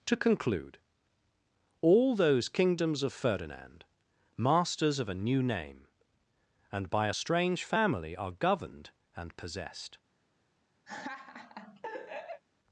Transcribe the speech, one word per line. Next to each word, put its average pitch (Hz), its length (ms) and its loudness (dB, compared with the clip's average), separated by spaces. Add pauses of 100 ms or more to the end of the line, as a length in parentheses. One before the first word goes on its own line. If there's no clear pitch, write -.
To - 80 4
conclude, 95 600 0 (1000)
all 233 360 6
those 147 340 4
kingdoms 170 520 2
of 135 120 -2
Ferdinand 78 720 -4 (520)
masters 151 640 2
of 117 80 -2
a 92 80 -4
new 123 280 0
name; 73 420 -4 (880)
and 98 180 -4
by 107 180 2
a 101 60 0
strange 175 520 0
family 110 520 0
are 95 160 -6
governed 87 600 -2 (240)
and 87 200 -10
possessed. - 600 -10 (2750)